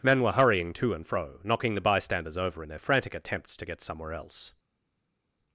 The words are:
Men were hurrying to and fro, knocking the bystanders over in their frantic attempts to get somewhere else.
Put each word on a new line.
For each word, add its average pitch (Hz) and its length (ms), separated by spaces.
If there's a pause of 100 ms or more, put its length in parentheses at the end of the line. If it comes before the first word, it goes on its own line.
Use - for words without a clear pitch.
Men 131 200
were 110 80
hurrying 95 420
to 120 200
and 80 120
fro, 78 380
knocking 113 320
the 98 60
bystanders 90 560
over 90 260
in 78 80
their 78 100
frantic - 360
attempts - 420
to 87 100
get 85 160
somewhere 80 320
else. 76 400 (1000)